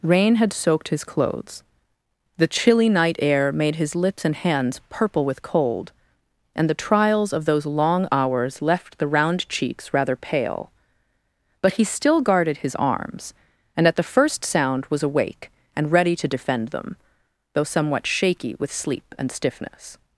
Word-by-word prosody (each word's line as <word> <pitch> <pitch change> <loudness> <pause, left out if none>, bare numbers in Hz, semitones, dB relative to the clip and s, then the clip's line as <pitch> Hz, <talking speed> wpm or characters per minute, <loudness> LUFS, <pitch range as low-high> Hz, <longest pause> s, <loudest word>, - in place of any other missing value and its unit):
Rain 185 +7 +5
had 225 -3 +3
soaked 160 -4 0
his 155 -1 -3
clothes, - - -4 0.8
the 165 - +5
chilly 230 +4 +4
night 165 -5 +3
air 140 -1 +2
made 150 +1 0
his 155 -2 -3
lips 180 +1 -2
and 155 -1 +1
hands 140 -6 -1
purple 195 -10 -1
with 135 -1 -4
cold, - - -1 0.6
and 160 +1 +1
the 155 - -1
trials 215 -1 +3
of 155 - -2
those 150 -1 +1
long 155 +5 +1
hours 130 -1 0
left 170 +4 -1
the 150 - -1
round 155 +4 +1
cheeks 130 - -5
rather 135 -2 +1
pale. - - -4 0.9
But 190 0 +4
he 225 - +2
still 300 - +2
guarded 175 - +2
his 140 -3 -5
arms, - - -3 0.4
and 165 +1 +6
at 165 - -1
the 175 - -1
first 275 +4 +2
sound 130 -1 0
was 150 0 -3
awake 145 0 -2 0.2
and 150 +1 -2
ready 175 0 +4
to 155 -3 -3
defend 125 -3 -3
them, - - -8 0.6
though 145 - +1
somewhat 150 -4 -1
shaky 185 -2 0
with - - -6
sleep - - -5
and - - -4
stiffness. - - -7
160 Hz, 165 wpm, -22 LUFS, 145-185 Hz, 0.9 s, and